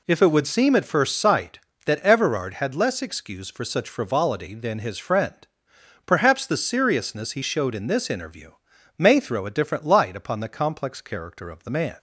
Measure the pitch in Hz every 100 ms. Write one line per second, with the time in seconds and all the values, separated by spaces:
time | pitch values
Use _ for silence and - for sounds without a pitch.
0 | - 165 185 151 143 - 277 240 135 156
1 | 135 - 214 143 87 - _ _ - 151
2 | 190 220 190 104 90 - 139 135 247 247
3 | 226 - - 92 92 - 117 131 - -
4 | 101 135 165 95 82 107 117 110 110 98
5 | - 185 151 - _ _ _ _ _ _
6 | - 175 247 262 - 151 - 247 262 139
7 | - 107 113 139 131 156 135 110 107 233
8 | - 101 80 80 80 _ _ _ _ -
9 | 175 277 - 113 98 123 147 147 151 202
10 | 107 95 - 110 110 - 151 160 135 -
11 | - 98 82 - 87 78 - 143 147 -